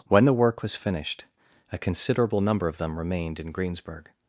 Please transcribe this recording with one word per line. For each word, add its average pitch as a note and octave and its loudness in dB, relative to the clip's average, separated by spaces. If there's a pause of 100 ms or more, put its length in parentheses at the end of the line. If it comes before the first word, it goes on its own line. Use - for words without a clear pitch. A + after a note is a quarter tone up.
When G#2 8
the C#3 6
work A#2 2
was G#2+ -4
finished - -6 (460)
a F#2 -8
considerable G#2 0
number G2 0
of D#2 -4
them D#2+ -4
remained E2 -4
in D#2+ -10
Greensburg. E2+ -8 (180)